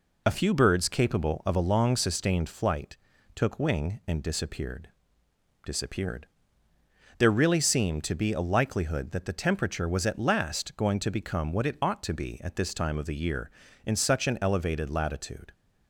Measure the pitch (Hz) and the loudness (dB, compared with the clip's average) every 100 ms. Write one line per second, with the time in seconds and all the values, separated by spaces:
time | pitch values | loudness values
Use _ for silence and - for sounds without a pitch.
0 | _ _ 101 - 190 160 117 90 - - | _ _ -2 0 0 6 6 6 0 0
1 | 123 101 78 80 98 90 87 104 120 123 | 0 2 0 -2 0 0 2 2 2 2
2 | 95 - 101 90 80 - 107 76 - - | 0 -2 0 0 -2 -2 -2 -2 -6 -18
3 | _ _ _ - 113 - 151 90 78 107 | _ _ _ -2 -2 0 0 0 -2 -4
4 | - 80 78 - 76 - 67 62 80 _ | -4 -2 -2 -4 -6 -6 -8 -8 -16 _
5 | _ _ _ _ _ _ - - - - | _ _ _ _ _ _ -8 -8 -6 -4
6 | 95 58 - _ _ _ _ _ _ _ | -4 -6 -14 _ _ _ _ _ _ _
7 | - - 117 107 165 170 - 135 95 78 | -20 6 6 8 4 4 2 2 2 0
8 | - 87 107 92 87 101 139 104 78 78 | -4 -2 0 0 2 2 2 -2 -2 -2
9 | 67 90 - - 170 190 104 - 85 90 | -4 -6 -6 -2 0 0 -2 -2 0 0
10 | 104 - 123 214 78 - - - 104 101 | 0 0 0 0 -2 -6 -10 -2 0 2
11 | 104 113 - 87 78 90 139 - 156 220 | 0 -4 -2 -2 0 0 -2 -2 -2 -2
12 | - 80 64 58 - - 92 - 82 76 | -6 -4 -6 -6 -6 -4 -4 -2 -2 -2
13 | 76 73 82 67 - - - - - 107 | -4 -4 -2 -4 -8 -18 -20 -12 -4 0
14 | - - - 117 98 98 82 78 76 78 | 2 2 0 0 0 0 0 -2 -2 -2
15 | 78 73 - - - _ _ _ | -2 -4 -10 -14 -16 _ _ _